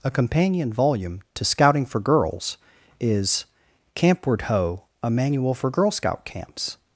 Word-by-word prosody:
A 135 - 0
companion 155 +2 +1
volume 110 -8 0
to - - -4
"Scouting 145 -2 +5
for 115 - -4
Girls" 100 - +1 0.4
is 105 -5 +1 0.5
"Campward, 170 -9 +2
Ho!" 95 -4 -1 0.2
a 120 - -1
manual 130 +1 +1
for 130 +1 -3
Girl 190 +10 +2
Scout 205 - -3
camps. - - -7
130 Hz, 140 wpm, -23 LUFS, 110-145 Hz, 0.5 s, Scouting